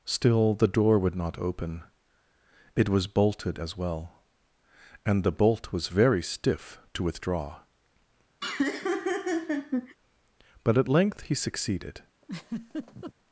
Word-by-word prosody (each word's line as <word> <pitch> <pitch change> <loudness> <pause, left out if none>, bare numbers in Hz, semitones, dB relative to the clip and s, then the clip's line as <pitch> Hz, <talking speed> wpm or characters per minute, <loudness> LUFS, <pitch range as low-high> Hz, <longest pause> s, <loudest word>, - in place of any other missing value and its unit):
Still 115 -3 +4
the 110 +2 +5
door 110 +2 +5
would 95 -1 0
not 85 -2 -4
open: 85 -2 -5 0.9
it 110 -3 +3
was 100 -2 +3
bolted 100 -3 +1
as 85 0 -7
well, 85 -2 -7 0.8
and 100 -3 +2
the - - +4
bolt 110 -1 +2
was 90 - -2
very - - +5
stiff - - -3
to - - -3
withdraw. 85 -2 -4 3.0
But 115 0 +4
at 130 - +4
length 180 +9 +3
he - - -2
succeeded. - - -4
100 Hz, 110 wpm, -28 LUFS, 85-110 Hz, 3.0 s, the